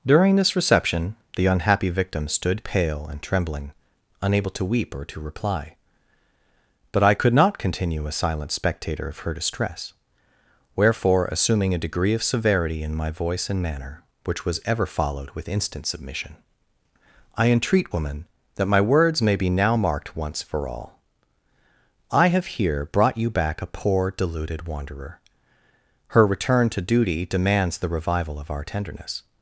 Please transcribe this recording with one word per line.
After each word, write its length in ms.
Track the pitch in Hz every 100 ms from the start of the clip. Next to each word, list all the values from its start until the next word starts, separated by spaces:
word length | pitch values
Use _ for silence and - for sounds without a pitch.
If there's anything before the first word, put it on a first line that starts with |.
During 300 | 120 151 190
this 200 | 196 185
reception, 600 | 185 - 92 - 85 85 - _
the 100 | -
unhappy 440 | 92 92 107 98 95
victim 360 | 90 92 78 76
stood 360 | - 87 98
pale 420 | - 98 82 73
and 160 | 76 73
trembling, 500 | - 95 82 73 71 - _ _ _ _
unable 300 | 98 101 98
to 160 | -
weep 300 | 92 120 85
or 100 | 69
to 160 | 73 -
reply; 540 | 76 - 104 87 76 _ _ _ _ _ _ _ _ _ _ _ _
but 120 | 101
I 100 | 101
could 220 | 107 123
not 240 | 123 190 -
continue 480 | 95 - 87 78 76
a 100 | -
silent 340 | 85 78 73
spectator 560 | - 87 - - 76 76
of 120 | 76
her 140 | 85
distress, 600 | 78 - - 104 80 - _ _ _ _ _ _ _ _
wherefore 500 | - 107 113 95 92
assuming 500 | 90 - - 110 95
a 80 | 87
degree 320 | 82 87 95
of 80 | 113
severity 580 | - 120 110 95 82 80
in 140 | 78
my 160 | 78 78
voice 360 | 78 85 90 -
and 140 | 98
manner, 420 | 85 69 67 67 _ _
which 200 | - 85
was 160 | 92 82
ever 220 | - 113 92
followed 420 | - 73 69 69
with 120 | - -
instant 380 | 98 - 76
submission, 520 | - - 67 69 - 78 _ _ _ _ _ _ _ _ _ -
'I 140 | 117
entreat, 420 | 120 - 190 -
woman, 340 | 85 76 73 - _ _
that 120 | - 98
my 120 | 101
words 420 | 101 147 165 160
may 140 | 110
be 140 | 98 92
now 260 | 90 104
marked 420 | 117 95 73 - 82
once 280 | 76 78
for 240 | - 76 67
all: 320 | 58 - _ _ _ _ _ _ _ _ _ _ _ _
I 160 | 123 175
have 300 | 180 - -
here 240 | 92 71 73
brought 320 | 98 117 117
you 140 | 113
back 320 | 90 78 78
a 100 | -
poor 380 | - 104 95 92
deluded 560 | - 90 82 78 80 82
wanderer; 520 | 73 69 69 69 - _ _ _ _ _ _ _ _ _
her 140 | 117
return 460 | 104 98 - 127 117
to 120 | -
duty 440 | 90 117 104 80 90
demands 540 | 92 95 101 90 -
the 100 | -
revival 480 | 82 82 87 80 73
of 140 | 71
our 120 | 73
tenderness. 600 | 71 101 92 76 - - _ _